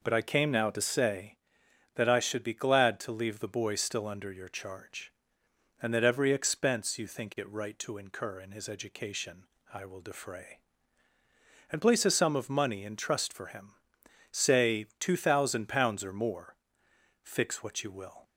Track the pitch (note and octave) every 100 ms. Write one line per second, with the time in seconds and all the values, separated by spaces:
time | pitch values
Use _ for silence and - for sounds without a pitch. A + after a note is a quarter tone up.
0 | - A2+ - D3 D3+ A#2+ G#2+ G2+ - -
1 | A#2 G2 G2+ _ _ _ _ _ _ -
2 | A#2 B2 - B2 A2+ A2 C3+ C3+ B2 G#2
3 | - A2 A#2 G#2+ G#2+ A#2+ A2 G#2 - A#2
4 | G#2 G2+ G2+ F#2 F#2 - G2+ F#2+ - -
5 | - _ _ _ _ _ _ _ A#2 A#2
6 | A#2+ B2 C#3 C3+ - - C#3 A#2+ - -
7 | G#2+ - G#2+ - G2 G#2 G#2 - - G2+
8 | G2 - A2+ F#2 F#2+ G#2 G2 G2+ G2+ -
9 | G#2+ G2 - F2 F#2+ _ _ G2+ G2 F#2+
10 | F2+ F#2 - F2+ - - _ _ _ _
11 | _ _ _ _ _ - _ D#3+ A3 A#3+
12 | G3 - E3 C#3+ B2 C#3 C#3 G2+ G2+ G#2+
13 | - C#3+ - - F#2 G#2 G2+ _ _ _
14 | _ _ _ - - B2+ A#2+ A2 G#2+ _
15 | - F3 E3+ C#3+ C3+ A#2 G#2 C3+ B2 G2
16 | F#2+ G2 A2+ F2+ E2+ _ _ _ _ _
17 | _ _ - - A#2 - G#2+ - G#2+ F#2+
18 | F#2 - _